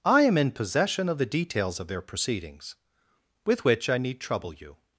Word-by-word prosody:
I 275 +9 +7
am 260 -9 +5
in 145 -4 +3
possession 185 - 0
of 165 -3 -2
the 135 - +1
details 105 - -2
of 95 - -9
their 95 -2 -6
proceedings, 85 - -5 0.7
with 230 +2 +1
which 115 +2 +3
I 125 - +3
need 125 0 -4
trouble 90 -3 -5
you. 75 -1 -20
125 Hz, 195 wpm, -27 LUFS, -, 0.7 s, I